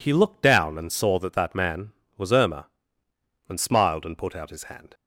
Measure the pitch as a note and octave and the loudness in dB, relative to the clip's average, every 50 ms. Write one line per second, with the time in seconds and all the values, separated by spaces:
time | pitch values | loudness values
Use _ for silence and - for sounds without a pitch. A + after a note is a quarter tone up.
0 | - D3 C#3+ E3+ F#3+ F3+ _ _ - C#3 C3 G2+ D#2 D#2 D#2 D#2+ E2 E2 - - | -2 0 2 2 2 2 _ _ 4 6 6 6 4 0 -6 -8 -8 -8 -4 -2
1 | - G#2 F#2 F2+ F#2 F#2 _ G2 F2 E2 - G2 F#2 F2 D#2+ F2 G2+ G#2 _ _ | 0 2 2 0 -2 -2 _ -2 -4 -2 -2 -2 -2 -2 -4 -6 -10 -14 _ _
2 | _ _ _ - G2 F2+ A#2+ C3 A#2+ F2+ D#2 C#2+ - _ _ _ _ _ _ _ | _ _ _ -10 -2 2 2 2 2 2 -2 -8 -14 _ _ _ _ _ _ _
3 | _ _ _ _ _ _ _ _ _ _ F#2+ F2 - - A#2+ A2 G2+ F2 D#2+ D#2+ | _ _ _ _ _ _ _ _ _ _ -8 -8 -4 0 2 4 4 2 0 -4
4 | D#2+ E2+ E2 - - F2+ - E2+ D#2 - E2+ D#2+ - - B2+ B2 - - - _ | -8 -10 -10 -8 -8 -10 -8 -10 -14 -14 -14 -18 -16 -16 -16 -18 -18 -20 -20 _
5 | _ | _